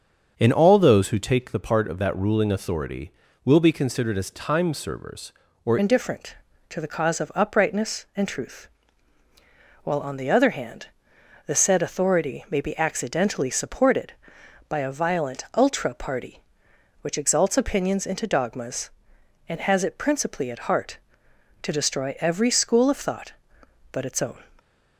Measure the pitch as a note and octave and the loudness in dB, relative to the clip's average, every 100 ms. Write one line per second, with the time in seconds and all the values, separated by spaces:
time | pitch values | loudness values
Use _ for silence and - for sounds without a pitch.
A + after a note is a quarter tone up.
0 | _ _ _ _ A#2 - E3+ G#3 E3 G#2 | _ _ _ _ 2 6 8 8 8 6
1 | F#2+ G#2 - B2+ - G#2+ - A2 G#2+ F2 | 4 -2 0 -2 0 -8 0 0 0 -2
2 | F#2+ - G2+ A2 G#2+ G2 - E2 C2 B1+ | -4 0 0 2 2 0 -2 -4 -4 -8
3 | C#2+ _ _ _ B2 D#3+ E3 - C3+ - | -12 _ _ _ 4 6 6 2 -4 -2
4 | A2+ G2 F#2 - - D#3 F3+ C#3+ - A#1+ | -2 -2 -6 -10 -2 0 0 -4 -8 -10
5 | G1+ - - _ _ _ - A#2 G3+ B3 | -12 -16 -18 _ _ _ -2 0 4 2
6 | - - - - _ _ _ - D#3 - | 0 -10 -12 -20 _ _ _ -10 -8 -2
7 | D#3+ D#3+ D3+ - G#3 A3+ F#3+ G3+ A3 - | -2 -2 -4 -2 0 2 2 0 -4 -6
8 | - - G3 - A#2 - - _ _ _ | -10 -6 -4 -4 -10 -14 -20 _ _ _
9 | _ _ _ _ _ _ _ - - D3 | _ _ _ _ _ _ _ -12 -6 -4
10 | C#3 C3+ C3 G#3 C4 D#3 A2+ - - _ | -4 -8 0 2 2 0 -12 -14 -20 _
11 | _ _ _ - - C#3+ - F#3 E3 - | _ _ _ -16 -4 0 4 2 2 0
12 | F#3+ F3+ D3+ C3 - D3 D3+ - D#3+ - | 2 2 0 -10 -4 -4 -4 -2 -2 -2
13 | B2+ D#3 G3+ - C3 - - - C4 F#3+ | -4 0 0 0 -4 -4 -8 2 2 2
14 | - - - - - - _ D3+ C3+ C3+ | -6 -20 -20 -20 -20 -20 _ -4 -4 -2
15 | E3+ F3+ C#3 B2+ - - C4+ - C#3 - | 0 0 -2 -6 -6 2 2 2 -4 -4
16 | - C3 - - _ _ _ _ _ _ | -6 -6 -6 -18 _ _ _ _ _ _
17 | D3 - C#3+ D3+ G3 - - G3+ F#3 G3 | -6 -4 0 2 4 2 0 0 0 -2
18 | F3 F#3 A3 D3 A#2+ B2+ A#2+ - - - | -2 -6 0 0 0 -6 -8 -10 -12 -16
19 | _ - _ _ - E3 - F#3+ F3+ - | _ -20 _ _ -10 -6 0 0 0 -2
20 | - D4 - - B2+ A#2 - E3+ - - | -2 -2 -4 -6 -8 -6 -2 -2 -2 -18
21 | _ _ _ _ _ _ - D3+ - C#3+ | _ _ _ _ _ _ -4 -2 -2 -4
22 | C3+ - E3 E3+ A#3+ - - A#3 C4 C#4 | -6 -2 -2 0 0 0 2 2 2 0
23 | - A2+ - - _ _ - _ - C3 | -4 -8 -12 -20 _ _ -20 _ -10 -8
24 | C3 - B2+ - - _ _ _ _ | -6 -4 -6 -8 -20 _ _ _ _